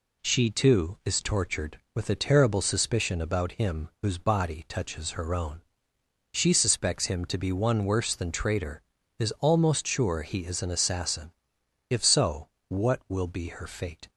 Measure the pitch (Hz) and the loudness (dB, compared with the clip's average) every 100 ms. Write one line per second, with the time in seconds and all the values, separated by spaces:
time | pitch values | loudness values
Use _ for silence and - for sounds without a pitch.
0 | _ _ - - 117 - 135 110 82 - | _ _ -2 2 2 4 6 6 2 -4
1 | - - - 104 87 - 78 - _ - | -2 -2 0 0 0 -4 -6 -10 _ -6
2 | - 98 - 143 127 98 - 101 - 113 | -2 -2 4 6 6 4 0 0 0 0
3 | - 87 82 90 90 - 107 80 78 _ | 0 -2 0 0 -2 -2 -2 -2 -8 _
4 | 104 90 - 107 87 80 - - 87 - | -4 0 0 2 0 -6 -8 -6 -6 -8
5 | 78 - 82 87 78 78 _ _ _ _ | -8 -6 -2 -2 -2 -8 _ _ _ _
6 | _ _ _ - 170 180 110 - 90 82 | _ _ _ 0 4 4 2 2 0 -2
7 | - 90 - 92 95 92 113 113 98 110 | -2 -2 -2 -2 -2 0 2 2 2 0
8 | - - 90 - 110 107 76 76 _ _ | 0 -4 -4 -2 -2 -2 -4 -10 _ _
9 | _ _ 110 - 147 165 160 147 - - | _ _ -4 0 2 4 4 2 -2 0
10 | 110 80 78 98 87 87 90 87 - 90 | 0 0 -2 -6 -4 -4 -4 -2 -2 -2
11 | 85 - 78 _ _ _ _ _ _ 120 | -4 -6 -10 _ _ _ _ _ _ 0
12 | - 151 98 73 - _ _ 95 117 131 | 4 4 2 -2 -12 _ _ 0 0 0
13 | _ 95 90 90 85 - 85 - 87 78 | _ -4 -2 -4 -8 -10 -12 -8 -8 -8
14 | - | -20